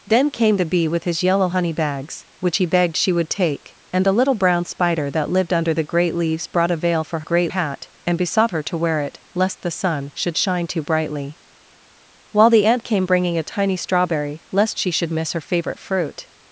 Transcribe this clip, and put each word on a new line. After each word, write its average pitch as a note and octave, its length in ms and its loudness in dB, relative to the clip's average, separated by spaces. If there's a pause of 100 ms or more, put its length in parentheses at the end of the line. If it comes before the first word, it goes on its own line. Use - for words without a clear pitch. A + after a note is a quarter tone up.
Then C4 240 4
came G#3+ 260 2
the F#3 80 0
bee E3 220 0
with E3 160 -2
his F3 200 -2
yellow F#3 260 2
honey F3 260 -2
bags, D3 520 -6 (140)
which F3+ 200 -2
he F#3 60 2
begged F3 320 2
she - 160 0
would E3+ 160 0
take, - 480 -4 (160)
and F#3 140 2
the F#3+ 60 4
little B3+ 220 2
brown F3+ 300 2
spider D#3+ 460 -2
that D3+ 200 -2
lived F#3 220 0
under E3 200 2
the D3+ 100 0
great F3 320 0
leaves E3 320 -2
brought E3+ 240 0
a E3+ 60 0
veil E3 260 0
for D#3 180 -6
great E3+ 320 0
hat, D#3+ 420 -4 (160)
and E3+ 140 0
besought A3 320 2
her D#3+ 120 -4
to - 140 -6
wear D#3+ 240 0
it, C#3+ 200 -6 (140)
lest F#3 280 -2
the E3+ 80 -2
sun D3 420 -4
should - 240 -4
shine F3 300 -2
too D#3+ 160 -4
brightly; D3+ 580 -4 (920)
while A3 200 6
the G#3+ 160 6
ant A#3 160 2
came F#3+ 240 0
bringing F3+ 320 0
a D#3 40 -2
tiny G3 340 -2
strawberry, D#3+ 760 -2
lest G#3 260 0
she - 140 -2
should D#3+ 200 -2
miss D#3+ 220 -4
her E3 80 -4
favorite - 380 -4
fruit. - 500 -4 (240)